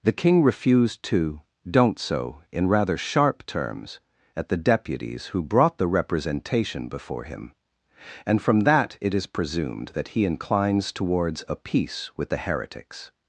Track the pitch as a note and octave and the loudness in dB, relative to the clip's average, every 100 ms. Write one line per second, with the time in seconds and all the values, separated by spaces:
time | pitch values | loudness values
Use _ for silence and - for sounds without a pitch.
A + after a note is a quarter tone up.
0 | A2 G#2 F3 F3+ C#3 - C3 B2 A#2 - | 0 2 4 6 4 2 2 4 4 -2
1 | - G2+ D#2+ D#2 _ _ F2 B2+ B2 E2+ | -2 0 0 -6 _ _ 0 4 4 2
2 | - D2 B1 D2 _ D#2+ F#2 G#2 F#2+ E2 | -4 -4 -4 -10 _ -2 2 2 2 -2
3 | - D3+ C#3+ - - E2 A#1+ G#1+ G#1+ - | -2 2 2 0 -8 -6 -6 -8 -14 -20
4 | _ _ _ - D#2+ F2+ E2 A2+ - C2 | _ _ _ -10 -4 0 2 0 0 -8
5 | A#1 A#1+ - F#2+ D2+ A2+ D#3+ - F2+ F2+ | -6 -10 -4 -4 2 4 4 2 0 0
6 | D#2+ E2 D#2 C#2+ - A#2+ A2 C#2 A#1+ - | 0 -2 0 -4 -2 -2 -2 -6 -8 -10
7 | - B1+ - G#1 A#1+ _ _ _ _ _ | -10 -10 -10 -12 -14 _ _ _ _ _
8 | - - - G#2+ - G#2+ A2 D3+ A#2 - | -20 -10 0 2 4 4 6 4 2 -4
9 | G2+ F#2+ - - D#2 E2 C#2 G#1+ A1+ D2+ | -2 -2 -2 -4 -2 -2 -4 -6 -8 -8
10 | C#2+ A2+ G2 D#2 - G2+ G2+ G2+ F#2+ - | -4 0 0 0 0 0 2 0 0 -4
11 | F#2 F2+ E2+ D#2 - D#2 - C3+ D2 - | -2 0 0 -4 -8 -10 -2 -2 -2 -8
12 | - - C#2+ - - C#2+ G#1 - - - | -12 -8 -4 -4 -2 -4 -6 -14 -16 -20
13 | - _ | -20 _